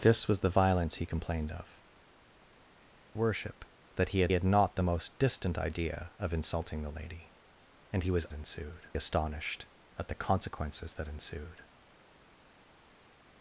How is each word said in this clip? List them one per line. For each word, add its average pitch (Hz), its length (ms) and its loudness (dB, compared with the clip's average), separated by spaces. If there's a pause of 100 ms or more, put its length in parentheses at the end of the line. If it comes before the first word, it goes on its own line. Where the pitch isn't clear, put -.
This - 260 6
was 104 120 2
the 95 100 4
violence 90 460 4
he 85 100 -4
complained 82 460 -4
of. 87 280 -14 (1300)
Worship - 520 -2 (320)
that 92 140 2
he 95 100 2
had 90 120 6
had 90 120 4
not 98 340 4
the 92 60 2
most 85 380 0
distant 92 380 0
idea 80 600 -4
of 92 140 -4
insulting 80 520 -2
the 73 140 -8
lady, 80 360 -12 (580)
and 92 120 0
he 92 80 0
was 87 200 2
ensued 78 600 -8
astonished 78 760 -2 (300)
at - 120 -8
the - 80 -6
consequences - 760 -2
that 76 120 -8
ensued. 78 560 -8 (1800)